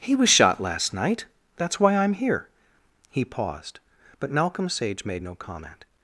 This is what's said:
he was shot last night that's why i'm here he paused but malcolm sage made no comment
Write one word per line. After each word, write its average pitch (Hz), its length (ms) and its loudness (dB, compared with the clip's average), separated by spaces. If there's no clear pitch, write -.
he 269 120 2
was 254 140 4
shot - 300 6
last 87 360 -4
night 135 300 -2
that's 170 220 -6
why 202 160 6
i'm 202 180 2
here 196 360 -2
he 135 120 0
paused 85 560 -6
but 135 120 -4
malcolm 175 360 0
sage 107 380 -6
made 90 180 -6
no 90 140 -10
comment 80 480 -14